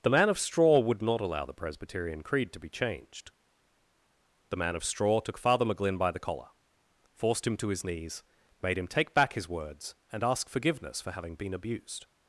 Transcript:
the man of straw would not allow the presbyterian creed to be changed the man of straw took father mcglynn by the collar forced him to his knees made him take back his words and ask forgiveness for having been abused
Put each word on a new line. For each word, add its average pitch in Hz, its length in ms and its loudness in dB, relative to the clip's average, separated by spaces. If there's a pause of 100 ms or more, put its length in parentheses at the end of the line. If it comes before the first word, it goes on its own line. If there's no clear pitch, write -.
the 123 60 4
man 165 200 6
of 190 100 0
straw 160 400 6
would 113 220 2
not 113 200 2
allow 80 240 -2
the 67 80 -10
presbyterian 80 680 -6
creed 135 300 0
to - 60 -14
be 80 100 -12
changed - 640 -6 (1160)
the 85 80 -4
man 85 180 0
of 82 80 -6
straw 104 360 2
took - 180 -6
father 123 280 4
mcglynn 98 340 0
by 92 120 4
the 85 80 -8
collar 71 280 -6 (680)
forced 113 320 0
him 113 120 0
to 110 100 -4
his 98 160 -2
knees 82 400 -8 (400)
made 92 140 2
him 90 100 -2
take - 260 -2
back 139 200 4
his 92 140 -6
words 78 460 -8 (180)
and 107 120 -4
ask 123 260 0
forgiveness 131 520 -4
for 92 120 -8
having 85 220 -8
been 95 180 -6
abused 104 540 -8 (240)